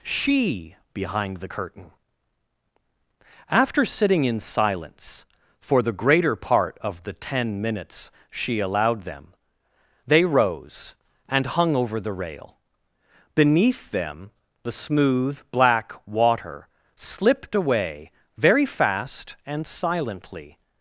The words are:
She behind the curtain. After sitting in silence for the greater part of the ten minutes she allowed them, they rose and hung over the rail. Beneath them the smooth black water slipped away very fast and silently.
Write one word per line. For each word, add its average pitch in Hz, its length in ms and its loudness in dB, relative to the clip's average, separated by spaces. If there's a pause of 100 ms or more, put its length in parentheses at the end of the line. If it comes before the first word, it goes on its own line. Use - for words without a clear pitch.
She 156 720 0 (180)
behind 95 440 -2
the 90 120 -10
curtain. 92 440 -10 (1600)
After 262 340 2
sitting 185 400 2
in 117 140 0
silence - 880 -4 (360)
for 127 220 2
the 110 100 0
greater 139 420 2
part 101 460 0
of 92 220 -6
the 101 100 -8
ten 117 480 -4
minutes 107 500 -6 (200)
she - 280 -4
allowed 104 440 0
them, 78 300 -12 (760)
they 160 180 6
rose 95 720 -2 (340)
and 135 180 0
hung 165 280 0
over 113 240 -2
the 101 140 -6
rail. 85 460 -10 (760)
Beneath 160 560 4
them 87 400 -6 (320)
the 120 80 -6
smooth 139 680 0 (100)
black 120 420 4 (140)
water 104 640 0 (260)
slipped - 600 -2
away 101 560 -2 (260)
very 208 280 4
fast 110 720 -2 (100)
and 147 200 -6
silently. 101 960 -6 (220)